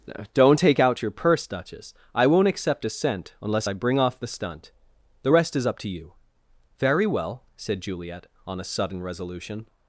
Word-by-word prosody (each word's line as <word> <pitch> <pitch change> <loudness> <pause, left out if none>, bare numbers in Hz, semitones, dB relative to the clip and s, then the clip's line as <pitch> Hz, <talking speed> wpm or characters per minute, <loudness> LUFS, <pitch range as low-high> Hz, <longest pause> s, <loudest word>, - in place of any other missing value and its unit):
don't 135 +3 +7
take 145 -5 +5
out 125 -1 +4
your 110 -3 -3
purse, 170 +9 +2
Duchess! - - -12 0.2
I 120 +1 +4
won't 180 +8 +6
accept 155 - -2
a - - -2
cent 110 - -4
unless 105 0 -2
I 100 - -2
bring 125 +7 0
off 130 -1 +1
the 120 - -8
stunt. - - -10 0.5
The 135 - +2
rest 165 0 +5
is 130 -3 -1
up - - -2
to 105 - -7
you." 85 -4 -11 0.6
"Very 145 +11 +3
well," 130 - -4
said 95 - -5
Juliet 85 -2 -9 0.2
on 95 -1 -8
a 95 - -9
sudden 95 -2 -4
resolution. 90 +4 -9
120 Hz, 190 wpm, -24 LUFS, 95-140 Hz, 0.6 s, don't